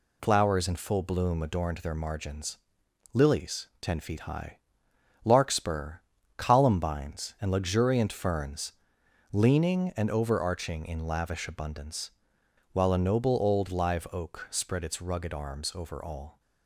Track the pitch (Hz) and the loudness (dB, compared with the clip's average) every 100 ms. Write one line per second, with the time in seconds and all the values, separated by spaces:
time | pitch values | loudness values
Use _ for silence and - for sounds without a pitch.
0 | _ _ - 104 104 95 87 87 - 101 | _ _ 4 4 6 2 0 -4 0 -2
1 | 85 90 90 82 78 87 87 82 85 78 | 0 0 0 0 -2 -2 -2 -4 -4 -4
2 | 80 78 76 73 - - _ _ _ _ | -4 -6 -8 -8 -10 -12 _ _ _ _
3 | _ 113 151 110 - - - _ - 82 | _ 4 4 4 -2 -12 -12 _ -4 -4
4 | - 80 - 76 76 - _ _ _ _ | -4 -10 -8 -10 -10 -16 _ _ _ _
5 | _ _ 110 127 135 - - 78 73 78 | _ _ 4 6 6 -2 -2 -4 -6 -14
6 | _ _ _ - - 127 139 95 80 73 | _ _ _ -10 6 8 8 4 0 -4
7 | 73 - - _ 98 95 90 104 123 127 | -8 -12 -14 _ -2 0 2 2 4 2
8 | 104 - 95 82 71 71 - _ _ _ | 0 -2 -2 -2 -4 -8 -12 _ _ _
9 | _ _ _ 98 117 143 170 185 185 - | _ _ _ 4 6 6 4 0 -2 -2
10 | 107 110 117 101 90 87 - 80 82 82 | 0 0 2 0 0 -4 -6 -6 -6 -6
11 | 80 80 85 80 - 82 78 73 76 - | -2 -2 -4 -6 -8 -8 -8 -8 -10 -10
12 | - _ _ _ _ _ _ 95 92 92 | -12 _ _ _ _ _ _ 0 2 4
13 | 92 110 131 127 104 101 92 90 87 87 | 4 2 2 2 2 2 0 -2 0 -2
14 | - 90 82 - - - - 92 82 - | -4 -8 -8 -12 -8 -6 -4 -4 -4 -6
15 | 87 87 85 78 73 69 78 92 80 71 | -4 -4 -4 -6 -6 -6 -8 -8 -10 -8
16 | 85 73 73 _ _ _ | -8 -10 -12 _ _ _